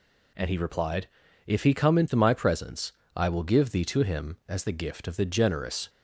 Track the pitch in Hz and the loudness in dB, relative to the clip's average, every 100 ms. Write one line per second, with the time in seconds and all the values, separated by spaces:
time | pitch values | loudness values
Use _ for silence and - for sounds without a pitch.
0 | _ _ _ - 92 87 85 - 80 87 | _ _ _ -6 -2 0 -2 -2 -2 -4
1 | - _ _ _ - 107 139 - 147 170 | -6 _ _ _ -4 2 2 4 4 4
2 | 175 120 110 127 98 85 65 - - _ | 2 4 4 4 0 0 -6 -10 -12 _
3 | _ - 87 85 82 123 135 95 85 135 | _ -4 -2 0 2 2 4 0 0 0
4 | 101 78 73 82 - 98 - 80 78 - | 0 -2 -6 -12 -8 -6 -4 -6 -8 -8
5 | - 85 92 98 110 76 60 - - _ | -8 -4 -2 2 2 0 -6 -8 -10 _